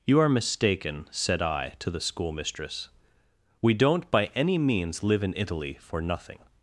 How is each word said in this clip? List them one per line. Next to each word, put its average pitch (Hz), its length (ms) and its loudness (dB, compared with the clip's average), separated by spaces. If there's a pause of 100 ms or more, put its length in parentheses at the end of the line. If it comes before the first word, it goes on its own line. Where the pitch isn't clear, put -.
You 139 140 6
are 156 100 4
mistaken, 92 800 0
said 87 300 -2
I 71 380 -4
to - 120 -4
the 82 100 -6
schoolmistress. - 880 -6 (720)
We 113 140 4
don't 143 360 2
by 104 240 2
any 175 220 0
means 104 460 0
live 104 220 2
in 95 120 -2
Italy 78 440 -6
for 82 200 -6
nothing. 85 380 -6 (240)